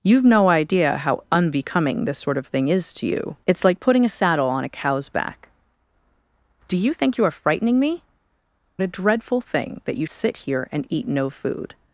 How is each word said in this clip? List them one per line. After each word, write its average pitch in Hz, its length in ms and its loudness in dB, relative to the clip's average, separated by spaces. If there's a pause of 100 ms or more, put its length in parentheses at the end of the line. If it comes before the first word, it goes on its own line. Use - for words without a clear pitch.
'You've 254 220 4
no 214 240 8
idea 156 480 2
how 143 340 -2
unbecoming 156 720 0
this 139 120 -4
sort 143 180 -4
of 135 120 -6
thing 135 220 -2
is 175 240 -2
to - 120 -8
you,' - 300 -4 (120)
'it's - 180 0
like 185 140 4
putting 254 260 4
a 220 100 -2
saddle 160 320 2
on 131 160 -2
a 135 60 -8
cow's 139 400 -4
back. - 400 -8 (1200)
Do 185 100 -2
you 226 160 0
think 262 240 0
you 226 80 2
are - 180 -2
frightening 233 360 2
me? 311 240 -2 (760)
A 190 60 0
dreadful 220 560 -2
thing - 420 -6
that - 120 -4
you 156 120 -4
sit - 300 -4
here 131 340 -4
and 147 160 -4
eat 156 180 -6
no 135 220 -2
food! - 460 -8 (180)